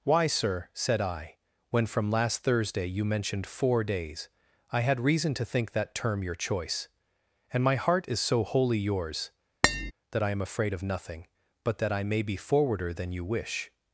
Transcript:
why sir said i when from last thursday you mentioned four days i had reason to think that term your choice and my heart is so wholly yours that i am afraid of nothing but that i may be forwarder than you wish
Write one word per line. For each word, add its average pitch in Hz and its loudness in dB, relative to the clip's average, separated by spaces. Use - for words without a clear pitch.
why 160 6
sir 95 0
said 110 0
i 85 -4
when 117 4
from 104 0
last 113 0
thursday 107 2
you 95 -2
mentioned 104 -2
four 123 0
days 85 -4
i 120 2
had 127 2
reason 147 2
to 120 -2
think 113 0
that - -2
term 101 0
your 87 -2
choice - -4
and 127 0
my 131 4
heart 175 0
is 113 -2
so 113 2
wholly 123 2
yours 95 -4
that 110 0
i 101 2
am 101 -2
afraid 104 -2
of 92 -4
nothing 90 -6
but 113 -2
that 104 0
i 101 0
may 107 0
be 101 -4
forwarder 107 0
than 90 -6
you 90 -4
wish - -6